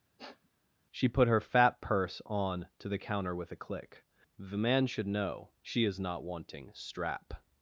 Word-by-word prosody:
She 130 - +2
put 125 0 +5
her 110 -2 +6
fat 125 +3 +6
purse 95 -4 0
on 95 -4 -2
to - - -8
the 100 -1 -1
counter 95 -3 -3
with 90 -1 -7
a - - -7
click. - - -10 0.3
The 100 +1 -7
man 130 +4 +4
should 110 -5 -3
know 100 -1 -2
she 120 - +1
is 100 -3 0
not 90 -2 -4
wanting 85 -2 -9
"strap". - - -6
100 Hz, 165 wpm, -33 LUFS, 95-115 Hz, 0.3 s, her